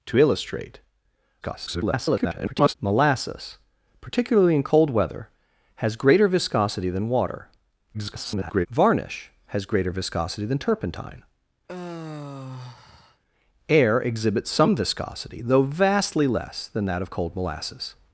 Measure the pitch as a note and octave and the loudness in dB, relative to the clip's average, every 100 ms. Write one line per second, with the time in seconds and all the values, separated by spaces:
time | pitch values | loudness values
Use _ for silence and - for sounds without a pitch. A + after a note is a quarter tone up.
0 | - A#2 D3 B2 - A#2 - - _ _ | 0 4 4 2 -4 -8 -10 -16 _ _
1 | _ _ _ _ - - - F2 F2+ B2+ | _ _ _ _ -10 -10 -8 -4 -2 -2
2 | - B2 - - - - C#3+ - G2+ G#2+ | 0 0 -2 -4 -6 2 2 2 0 4
3 | D3 B2+ - - - - _ _ _ _ | 4 2 -4 -10 -16 -20 _ _ _ _
4 | - - A#3+ A3 F3 D#3 C#3 D#3 D#3+ A2+ | -6 -4 2 4 6 4 4 4 4 2
5 | E2+ - - _ _ _ _ - A2+ A2+ | 0 -4 -14 _ _ _ _ -4 -2 2
6 | C3+ F3 G#3 F3+ - A#2+ G2+ - F2+ F#2 | 6 6 6 2 0 0 0 0 -2 -2
7 | A2 B2 F#2 - - _ _ _ _ A2 | 0 0 -2 -6 -14 _ _ _ _ -10
8 | G#2 - - G2+ - G2 F2 A#2 G#3 C#3+ | -10 -10 -8 -6 -2 -2 0 2 4 2
9 | - - - _ _ G#2 G2 G#2 F2+ F#2+ | -2 -12 -16 _ _ -8 0 0 0 -4
10 | - F2+ E2 - G#2 C#3 - G#3+ F#2+ D#2 | -4 -4 -4 -4 -4 -2 -2 -2 -4 -8
11 | - - _ _ _ _ _ F3+ F3 E3+ | -12 -16 _ _ _ _ _ -12 -12 -12
12 | D#3+ D3+ C#3+ C#3 C3 B2+ B2+ A#2+ - - | -12 -12 -12 -12 -12 -14 -16 -18 -20 -20
13 | _ _ _ _ _ _ - D#3 A#2 A#2+ | _ _ _ _ _ _ 2 4 6 2
14 | B2 A#2 A2 G2+ - - D#3+ D#3+ F#2+ - | 0 0 0 0 -2 2 4 4 0 -4
15 | - - - - A#2+ C3 C3+ D#3 G3 G3+ | -8 -10 -14 -10 2 2 2 2 2 2
16 | - D3+ C#3 G2 - - - A2+ G2 F2 | 0 0 2 0 -4 -14 -6 -2 -2 -2
17 | F#2 - E2+ F#2 F2+ D2+ - - - - | -4 -4 -4 -4 -6 -6 -10 -10 -14 -14
18 | _ | _